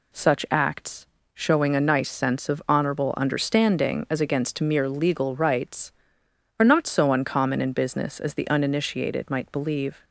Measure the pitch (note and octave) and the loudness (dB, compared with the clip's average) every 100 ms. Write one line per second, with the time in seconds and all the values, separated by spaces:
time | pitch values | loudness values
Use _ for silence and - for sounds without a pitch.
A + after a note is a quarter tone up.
0 | _ - E3 D3 - D#3 C#3+ - - - | _ 0 2 2 0 0 0 -4 -14 -16
1 | - _ _ - - D#3 D3 C#3 D3 C#3+ | -20 _ _ -8 2 2 4 2 2 2
2 | B2+ - C3 B2+ - D3 - D3 C#3+ C#3+ | 0 -2 -2 0 -2 -4 2 2 2 -2
3 | C3+ - C3+ C3+ - A3 A3 F3 C3+ - | -2 0 -2 -2 0 2 4 2 0 -2
4 | - D#3 D3+ C#3 B2 - D3+ D3+ C3+ C#3 | -4 -2 0 0 -2 -2 0 0 0 0
5 | F3 E3 C3+ C3 D#3+ B2 - - - _ | 0 0 -2 0 0 0 -4 -12 -16 _
6 | _ _ _ _ _ - A3+ D#4+ - - | _ _ _ _ _ 2 4 4 2 2
7 | C#3+ C3 C3+ C#3 C3+ C3+ C3 C3 C3 - | 2 2 0 0 0 0 -2 -2 -2 -4
8 | C3 - D3+ - - D3 C#3+ C#3+ - B2+ | -6 -6 -6 -6 -2 0 0 -2 -4 -4
9 | A#2+ B2+ - C3+ - C#3+ D3+ D3 C3+ C3+ | -4 -6 -4 -6 -4 -6 -4 -4 -4 -8
10 | _ | _